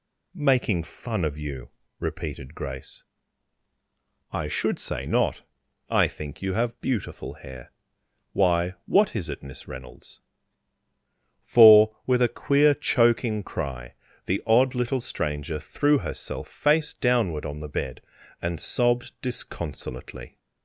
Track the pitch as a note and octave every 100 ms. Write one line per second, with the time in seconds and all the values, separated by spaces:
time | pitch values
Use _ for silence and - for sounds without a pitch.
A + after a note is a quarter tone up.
0 | _ _ _ - D3 C3 - F2 D#2 -
1 | - A2 D#2+ D2 D2 C2+ A#1 _ _ _
2 | E2 - D#2 C#2 C2+ - C#2+ C2+ - -
3 | _ _ _ _ _ _ _ _ _ _
4 | _ _ _ F2+ D2+ - A3 F#3 - B1+
5 | C2+ A#2 F2 - _ _ _ _ _ A2
6 | F2 - D2+ - F#2+ F#2+ A#2+ _ - A#2
7 | - - C2 C#2+ C2+ C2 - _ _ _
8 | _ _ _ - F#2 E2+ F2+ - - E3+
9 | G#3 A2 D2+ C#2+ C#2 B1+ - C2 B1+ B1
10 | - - _ _ _ _ _ _ _ _
11 | _ _ _ _ _ - A2 G#2+ G#2+ _
12 | - B2+ B2 - - C#3+ D3 C#3+ - -
13 | A#2+ A#2 A#2 G#2+ - - C#2+ B1 A#1+ _
14 | _ _ - G2 - A#2 C3 B2+ A#2+ C3
15 | - - D#2 D2 D2 D2+ - - C#3+ D3
16 | E2+ C#2 - C2+ - - D3 D#3+ D3+ -
17 | B2 B2 F#2+ D#2 D2+ D2 D2+ E2+ C#2 B1+
18 | _ _ - - F2 E2+ - - A#2+ B2
19 | - _ B2+ - - - D#2+ C#2+ C#2 B1
20 | - C2 A#1 _ _ _